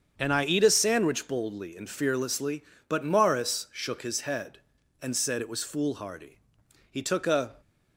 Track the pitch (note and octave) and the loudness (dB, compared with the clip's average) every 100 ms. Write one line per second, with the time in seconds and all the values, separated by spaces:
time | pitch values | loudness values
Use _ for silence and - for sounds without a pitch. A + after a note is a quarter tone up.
0 | _ - C#3 C#3+ C#3+ F#3 G#3+ - G#3+ A#3 | _ -4 2 2 4 6 6 6 4 4
1 | E3+ C3+ - C3 A2 G#2 F#2 F2 G#2+ - | 2 0 -4 -4 -2 -6 -10 -10 -12 -2
2 | C#3 C3 C3 - C#3 D3+ _ - _ D#3 | 0 0 -2 -4 -4 -6 _ -20 _ -4
3 | C#3+ G3 G#3 C3 A#2 - - - - A2+ | 2 4 6 4 0 -4 -6 -8 -6 -6
4 | A#2+ A#2 - C3+ F#2+ - _ _ _ _ | -4 -4 -4 -6 -8 -16 _ _ _ _
5 | C3+ A#2+ - A#2+ A2 A2+ - D3 D3 A2 | -6 -2 -2 -2 -4 -6 -6 -2 -2 -2
6 | G2+ E2+ D#2 _ _ _ _ _ _ C3+ | -10 -12 -16 _ _ _ _ _ _ -8
7 | C3 F#3 E3+ D3+ A#2+ - _ _ _ | -2 -2 2 0 0 -12 _ _ _